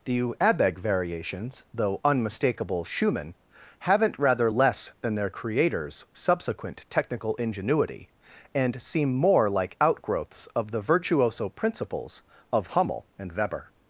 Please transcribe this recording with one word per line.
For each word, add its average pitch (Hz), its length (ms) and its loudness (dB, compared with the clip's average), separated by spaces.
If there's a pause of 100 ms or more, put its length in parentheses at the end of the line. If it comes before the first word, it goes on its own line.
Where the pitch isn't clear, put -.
The 123 340 0
"Abegg" 131 400 4
Variations, 92 960 -4
though 101 300 0
unmistakable 110 800 0
Schumann, 95 500 -2 (460)
haven't 202 360 2
rather 123 320 4
less 113 440 2 (100)
than 110 140 -2
their 101 160 -2
creator's 110 800 -2
subsequent - 800 -2
technical 113 460 -2
ingenuity 110 760 -2 (420)
and 127 260 0
seem 143 360 0
more 139 340 4
like 95 300 -2
outgrowths 110 680 0
of 107 240 -4
the 110 100 -2
virtuoso 131 680 2
principles - 760 -6 (280)
of 107 160 2
Hummel - 400 -2 (100)
and 95 140 -10
Weber. 90 400 -4 (180)